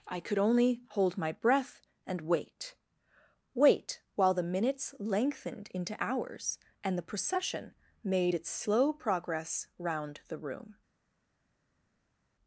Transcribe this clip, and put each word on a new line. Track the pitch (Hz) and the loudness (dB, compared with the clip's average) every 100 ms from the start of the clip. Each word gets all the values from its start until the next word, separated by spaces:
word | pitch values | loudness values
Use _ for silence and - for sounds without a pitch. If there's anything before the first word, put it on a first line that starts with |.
| - | -6
I | 180 | -8
could | - 202 | -2 2
only | 208 240 247 247 - | 4 6 4 2 -4
hold | 208 185 180 | 2 2 2
my | 160 | -4
breath | 156 226 277 254 - _ _ | 0 2 2 0 -16 _ _
and | - 180 | -8 -6
wait | 156 170 - _ - - _ _ _ _ _ _ _ | 0 0 0 _ -14 -14 _ _ _ _ _ _ _
wait | 247 285 175 - - _ | 6 6 6 -2 -14 _
while | - 185 | 2 2
the | 180 | 2
minutes | 170 185 233 277 - - | 0 0 0 -2 -10 -8
lengthened | 208 202 269 - 175 - 202 | -2 0 0 -2 -10 -10 -8
into | 185 175 220 | -6 -6 -4
hours, | 185 262 - - - - _ _ | -4 -4 -6 -8 -10 -10 _ _
and | 190 180 | -4 -4
the | - | -4
procession | 196 - 370 - - - _ _ _ | -8 -2 -2 -2 -6 -8 _ _ _
made | 196 185 180 | -2 2 2
its | 175 - | 0 -4
slow | - - 214 285 | -6 0 2 2
progress | 285 226 180 170 160 160 - - - | 0 -2 -2 -2 -6 -4 -10 -10 -6
round | 175 156 151 147 _ | -4 -4 -6 -12 _
the | 151 | -8
room. | 151 - - - _ _ _ _ _ _ _ _ _ _ _ _ _ _ _ _ | -8 -8 -12 -20 _ _ _ _ _ _ _ _ _ _ _ _ _ _ _ _